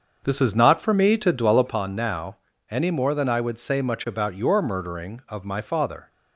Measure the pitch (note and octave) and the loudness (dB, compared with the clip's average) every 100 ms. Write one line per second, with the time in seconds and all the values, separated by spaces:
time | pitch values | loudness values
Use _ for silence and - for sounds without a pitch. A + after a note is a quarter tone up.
0 | _ _ - C3+ B2 G2+ B2 D#3+ - G3+ | _ _ -4 2 2 6 6 6 2 2
1 | G3 A3 F#3+ C3 A2+ A#2 - A2 G2 G2 | 4 4 0 2 4 4 2 -2 -4 -4
2 | A2+ E2+ F2 G2 _ _ _ A2+ F3 D#3+ | -2 -4 -8 -12 _ _ _ -4 -2 -2
3 | C3 D3 C3+ A#2+ A#2+ A#2 - C#3 C3 A2+ | -2 0 0 0 -2 -6 -4 -2 -2 -4
4 | - G#2+ G#2 F#2+ B2 G#3 D3 F#2+ F2 F2 | -6 -4 -4 -2 0 2 0 -4 -4 -8
5 | F2 A#2 - G#2+ G2 G2+ - D#3+ B2+ D2+ | -8 -12 -12 -10 -6 -6 -4 -4 -2 -6
6 | - _ _ | -16 _ _